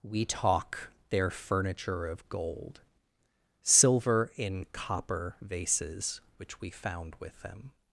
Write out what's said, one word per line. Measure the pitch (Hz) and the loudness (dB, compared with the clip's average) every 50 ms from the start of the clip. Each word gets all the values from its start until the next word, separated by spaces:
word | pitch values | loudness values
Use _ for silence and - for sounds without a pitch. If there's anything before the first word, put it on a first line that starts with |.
| - | -8
We | 101 107 110 110 | -4 -2 -2 0
talk | - - - - 101 92 90 - - - - - - _ _ _ _ | 0 -2 2 4 4 4 4 2 -4 -10 -10 -10 -12 _ _ _ _
their | - 98 92 90 | 2 2 2 2
furniture | - - - - 98 95 95 95 87 - - - 92 87 85 | 0 -4 -2 0 2 2 2 0 -2 -4 -4 -4 -2 -2 -4
of | 82 82 - - _ | -4 -6 -8 -8 _
gold, | - 95 82 85 82 - - - - - _ _ _ _ _ _ _ _ _ _ _ _ _ _ _ _ | -6 -4 -4 -4 -4 -6 -10 -12 -14 -16 _ _ _ _ _ _ _ _ _ _ _ _ _ _ _ _
silver | _ - - - - 127 127 123 117 123 113 113 113 - - | _ 6 8 8 10 8 6 6 4 4 4 4 4 0 -2
in | - 117 98 95 92 - _ | -4 -4 -2 -2 -4 -6 _
copper | - - - - 98 87 - - 92 85 87 90 - _ | -10 -10 -4 -4 -4 -4 -2 -4 -4 -4 -4 -6 -8 _
vases, | - 98 95 87 90 - - - 82 80 82 - - - - - _ _ _ | -10 -6 -6 -4 0 0 0 0 0 -6 -6 -6 -6 -6 -6 -8 _ _ _
which | _ 92 - - - | _ -14 -14 -10 -10
we | 92 90 | -10 -10
found | - - - 104 90 85 82 85 - | -10 -6 -6 -6 -6 -6 -8 -10 -10
with | - - - - - | -12 -12 -14 -12 -12
them." | - 98 92 98 123 135 _ _ _ _ | -12 -12 -12 -12 -16 -18 _ _ _ _